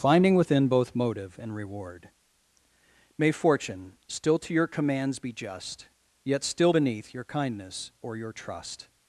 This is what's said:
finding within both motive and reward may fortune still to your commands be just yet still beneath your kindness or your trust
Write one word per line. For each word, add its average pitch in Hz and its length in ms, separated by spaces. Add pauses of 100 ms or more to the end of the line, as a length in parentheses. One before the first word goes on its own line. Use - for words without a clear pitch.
finding 180 320
within 151 340
both 127 280
motive 104 420
and 113 160
reward 98 560 (1080)
may 156 120
fortune 107 680 (100)
still 156 320
to - 120
your 165 140
commands 139 540
be 120 160
just - 560 (340)
yet 135 180
still 175 300
beneath 139 460
your 127 100
kindness 113 760
or 113 160
your 113 160
trust - 560 (200)